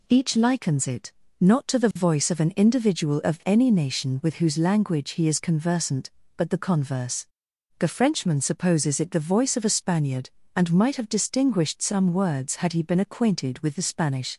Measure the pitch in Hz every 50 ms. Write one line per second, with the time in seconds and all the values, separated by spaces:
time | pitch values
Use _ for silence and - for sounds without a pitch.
0 | _ _ 240 254 262 - - 226 226 240 262 247 - 185 147 135 - 139 123 113
1 | - - _ _ - - _ _ 180 180 226 277 - - - 247 247 220 - 170
2 | 180 175 160 147 - - 180 156 160 165 - - 202 226 233 262 220 220 175 -
3 | 165 147 143 147 - - 156 - _ 185 202 226 262 254 214 180 147 131 - -
4 | - 131 131 135 - 160 - - 170 160 143 160 165 180 202 214 202 - 175 147
5 | 139 - - - 160 156 151 - - - 165 151 156 170 175 170 - - 143 131
6 | - - _ - - - _ - 175 165 196 175 - - 180 151 135 131 139 127
7 | 123 123 - - - _ _ _ _ _ _ _ _ _ _ _ - 160 - -
8 | 240 285 311 - - 180 151 139 - - 165 - 175 180 170 156 135 156 139 -
9 | 156 - - 170 151 160 185 220 269 262 - 247 220 214 - - _ - 175 160
10 | 147 135 131 127 127 - _ - - - _ 180 180 170 165 180 220 269 277 -
11 | 226 - - 202 - - - 262 269 277 214 185 160 - - _ - - 208 196
12 | 190 180 170 190 196 180 147 135 131 143 - - - 175 165 165 160 - 175 180
13 | 202 _ - - 240 220 180 - - 131 127 - - 151 143 - 175 - - -
14 | 170 147 135 131 123 - -